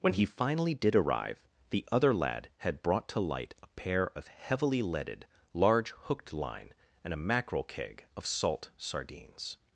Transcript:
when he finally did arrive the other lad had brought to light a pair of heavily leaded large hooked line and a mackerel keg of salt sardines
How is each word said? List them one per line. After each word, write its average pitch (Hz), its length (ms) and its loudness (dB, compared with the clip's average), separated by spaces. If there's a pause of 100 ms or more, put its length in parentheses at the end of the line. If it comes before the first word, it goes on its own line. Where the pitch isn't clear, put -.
when 190 120 4
he 101 120 6
finally 156 480 0
did 107 220 4
arrive 60 440 2 (300)
the 101 220 0
other 127 220 4
lad 64 440 -2
had 76 240 -4
brought - 280 2
to - 100 -4
light 71 420 -4
a - 140 -20
pair 92 400 -2
of 78 120 -10
heavily 131 540 0
leaded 73 440 -4 (280)
large 110 380 4
hooked - 420 -6
line 60 400 -6 (300)
and 90 100 -4
a 78 40 -4
mackerel 87 460 -2
keg - 420 -10 (120)
of 92 80 -12
salt - 520 -2
sardines - 800 -10 (180)